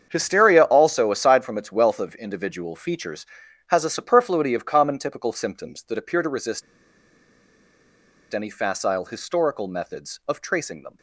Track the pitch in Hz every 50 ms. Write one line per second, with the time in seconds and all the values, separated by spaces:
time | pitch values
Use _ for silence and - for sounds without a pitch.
0 | _ _ - 165 - - 180 196 220 220 180 160 151 - 131 139 156 156 - -
1 | 117 107 101 - - 135 131 131 123 - 110 104 101 - 92 107 117 110 101 -
2 | 101 82 - - 113 104 98 90 92 98 85 90 85 82 82 - - 175 175 165
3 | - 85 78 73 - _ - - - - _ _ _ _ 180 165 156 156 - -
4 | - - 240 240 240 - 185 160 147 135 120 113 - - - 147 147 143 139 131
5 | - 143 - - - 117 - - - 104 92 - - 76 - - _ _ 113 107
6 | - - - 170 160 156 135 113 - 117 104 - _ _ _ _ _ _ _ _
7 | _ _ _ _ _ _ _ _ _ _ _ _ _ _ _ _ _ _ _ _
8 | _ _ _ _ _ _ - 104 107 104 - - 110 98 95 - - 104 95 92
9 | 87 - 117 107 - - - 175 165 147 - - 104 95 90 87 82 _ 78 76
10 | 76 - - - _ - 147 - - - 196 170 147 - 90 78 67 - _ _